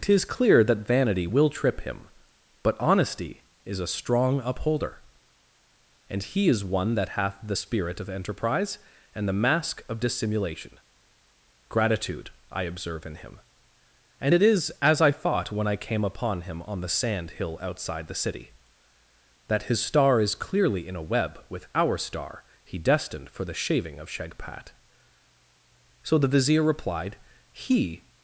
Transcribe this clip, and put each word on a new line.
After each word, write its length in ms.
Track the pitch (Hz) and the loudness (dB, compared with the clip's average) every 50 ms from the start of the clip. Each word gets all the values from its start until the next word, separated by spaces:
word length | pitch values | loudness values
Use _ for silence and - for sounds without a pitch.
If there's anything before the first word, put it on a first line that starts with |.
'Tis 240 | - - 202 185 - | 6 6 4 4 4
clear 380 | - - - 247 226 170 123 107 | 0 -2 2 6 8 8 8 8
that 240 | 120 117 104 107 | 6 4 0 2
vanity 400 | - 123 131 131 117 95 92 87 | 2 2 4 4 2 2 0 0
will 240 | 85 104 135 156 147 | 2 4 4 4 4
trip 320 | - - - 131 - - | 2 2 0 0 0 0
him, 280 | - - 58 50 - - - - - _ _ _ _ _ _ _ | -8 -8 -10 -10 -14 -20 -20 -20 -20 _ _ _ _ _ _ _
but 160 | _ 110 - - | _ 0 0 2
honesty 640 | 120 143 190 202 - - - - 90 73 - - _ _ _ _ _ | 2 4 4 4 4 0 -2 -8 -8 -8 -10 -14 _ _ _ _ _
is 160 | 113 104 92 | -8 -4 -4
a 60 | 90 | -4
strong 540 | - - - - - 120 120 127 127 135 139 113 | -4 -6 -6 0 2 2 2 4 2 0 0 -2
upholder; 580 | 123 127 - - 156 156 147 - - - - - - _ _ _ _ _ _ _ _ _ _ _ _ _ _ _ _ _ _ _ _ | -4 -4 -2 0 0 0 0 -2 -6 -8 -14 -20 -20 _ _ _ _ _ _ _ _ _ _ _ _ _ _ _ _ _ _ _ _
and 140 | - 101 | -6 -6
he 240 | 98 - - 196 202 | -6 -4 -2 2 4
is 160 | 180 123 104 | 4 4 2
one 320 | 101 92 95 92 92 110 117 | 0 -2 0 0 0 0 0
that 160 | 110 95 - | 0 -2 -2
hath 260 | - - 98 98 - - | -2 -2 -2 -2 -4 -8
the 140 | - 104 101 | -6 -6 -4
spirit 440 | - - - 120 107 87 85 87 - | -6 -4 -2 -2 -2 -2 -2 -6 -8
of 100 | 95 98 | -8 -8
enterprise 680 | 95 98 90 - 101 - - 113 123 165 208 202 - - - - _ - _ _ _ | -8 -8 -6 -8 -6 -2 -2 0 0 0 -2 -4 -6 -14 -16 -20 _ -20 _ _ _
and 120 | 107 104 | -4 -2
the 120 | 98 95 101 | 0 0 2
mask 440 | 113 127 151 170 156 - - - - - | 2 2 2 0 -2 -6 -10 -10 -8 -8
of 100 | 117 110 | -6 -2
dissimulation: 800 | 123 117 - - - 107 107 107 101 85 80 - - - - - _ _ _ _ _ _ _ _ _ _ _ _ _ _ _ _ _ | -2 -2 -2 -2 -2 -2 0 -2 -2 -2 -6 -8 -12 -16 -20 -20 _ _ _ _ _ _ _ _ _ _ _ _ _ _ _ _ _
gratitude 600 | _ - 113 107 110 113 104 - - 80 - - - - _ _ _ | _ 0 2 4 4 2 0 0 -6 -8 -8 -10 -16 -20 _ _ _
I 120 | - 95 92 | -6 -4 -4
observe 440 | 85 87 87 - 85 82 80 - | -4 -6 -6 -8 -8 -8 -8 -8
in 80 | 80 78 | -12 -14
him; 240 | - - 57 53 - _ _ _ _ _ _ _ _ _ _ _ _ _ _ _ _ | -12 -14 -16 -18 -20 _ _ _ _ _ _ _ _ _ _ _ _ _ _ _ _
and 140 | 127 139 | 0 2
it 100 | 170 170 | 4 6
is 300 | 196 220 220 185 - - - _ | 6 4 4 2 0 -6 -6 _
as 180 | 139 147 156 143 | 2 2 4 6
I 120 | 165 143 | 4 4
thought 400 | 139 - - 180 131 90 85 - | 4 2 -2 0 0 0 -2 -2
when 160 | 104 104 107 107 | -2 0 0 0
I 180 | 104 101 - | 0 -2 -2
came 160 | - 113 107 | -4 -2 0
upon 380 | 107 98 - - 127 113 98 87 | 0 -2 -2 -2 -2 -2 -2 -2
him 200 | 85 90 85 82 | -6 -8 -10 -8
on 180 | 82 - 104 92 | -8 -8 -6 -6
the 140 | 87 85 - | -4 -4 -2
sand 360 | - - 117 107 90 85 80 | -2 -2 -2 -2 -2 -4 -8
hill 260 | - - 101 82 80 - | -6 -6 -6 -6 -4 -6
outside 480 | 95 92 87 - - - 82 80 82 - | -6 -8 -6 -6 -8 -6 -6 -6 -8 -8
the 120 | - - | -8 -4
city, 300 | - 107 - - - - - - _ _ _ _ _ _ _ _ _ _ _ _ _ _ _ _ _ | -4 -4 -4 -6 -14 -16 -20 -20 _ _ _ _ _ _ _ _ _ _ _ _ _ _ _ _ _
that 240 | - 110 104 - - | -2 0 0 2 0
his 140 | 120 - - | 0 0 0
star 340 | - - 151 139 139 131 113 | 2 4 4 6 6 6 4
is 160 | 107 104 - | 4 2 0
clearly 540 | - - - - 202 202 139 101 90 76 87 | -6 -6 -2 2 2 2 2 2 0 -4 -4
in 80 | 92 | -6
a 60 | 85 | -8
web 420 | 80 82 113 120 92 76 - - - _ | -4 -2 0 0 0 -2 -6 -14 -14 _
with 200 | 90 90 - - | -10 -10 -10 -4
our 240 | - 156 170 - - | 0 0 2 2 0
star, 480 | - - - - 82 71 - - - _ _ - _ _ | -2 -4 -6 -6 -8 -8 -8 -12 -16 _ _ -20 _ _
he 140 | - - 87 | -10 -10 -2
destined 500 | 80 127 143 151 - - - 73 69 67 | 2 2 2 2 0 -8 -10 -12 -12 -14
for 160 | _ - 90 | _ -8 -6
the 100 | 85 80 | -6 -4
Shaving 460 | - - - 165 127 85 80 73 71 | -6 -2 0 0 0 0 -4 -10 -12
of 80 | 80 - | -12 -12
Shagpat.' 640 | - - 82 82 - - - - - - - - - _ _ _ _ _ _ _ _ _ _ _ _ _ _ _ _ _ _ _ _ _ _ _ _ _ | -10 -10 -10 -10 -10 -12 -12 -12 -12 -14 -16 -20 -20 _ _ _ _ _ _ _ _ _ _ _ _ _ _ _ _ _ _ _ _ _ _ _ _ _
So 160 | _ - 160 151 | _ 0 2 2
the 80 | 143 | 4
Vizier 360 | 131 135 139 127 135 156 156 | 4 4 2 4 4 2 4
replied, 540 | 156 151 143 - - 98 87 82 85 98 - - - - - - _ _ | 4 2 0 0 -4 -4 -4 -4 -6 -6 -10 -12 -20 -20 -20 -20 _ _
'He 560 | _ - - - 254 214 139 85 82 85 _ _ _ _ | _ -16 -2 0 0 2 2 -2 -4 -10 _ _ _ _